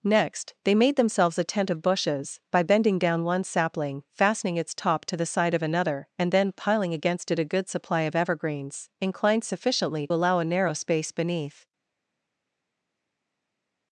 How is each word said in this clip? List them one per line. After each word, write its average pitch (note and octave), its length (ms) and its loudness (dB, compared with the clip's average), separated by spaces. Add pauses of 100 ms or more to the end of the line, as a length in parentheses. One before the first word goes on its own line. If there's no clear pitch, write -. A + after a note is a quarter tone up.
Next, G3+ 600 0
they G3 100 4
made A#3+ 220 4
themselves G3 420 2
a F3 60 0
tent F#3+ 260 -2
of D#3+ 140 -2
bushes, D3+ 560 -2 (100)
by F3+ 140 4
bending G3+ 340 4
down E3+ 260 2
one F3+ 200 0
sapling, D3+ 640 -2
fastening G3 480 0
its E3 160 -4
top E3 320 0
to - 120 -6
the E3 100 0
side F3 260 0
of D#3+ 80 0
another, D#3+ 460 -2 (100)
and F3+ 140 0
then F#3+ 220 2
piling G3+ 400 0
against F3 360 -2
it E3+ 80 2
a E3 80 0
good F#3 240 -4
supply E3+ 320 -2
of D#3 140 -2
evergreens, D3+ 760 -4 (100)
inclined G#3 440 0
sufficiently D#3 680 -2
allow F3 280 2
a E3 40 0
narrow F3 280 0
space D#3 400 -2
beneath. E3 540 -4 (2250)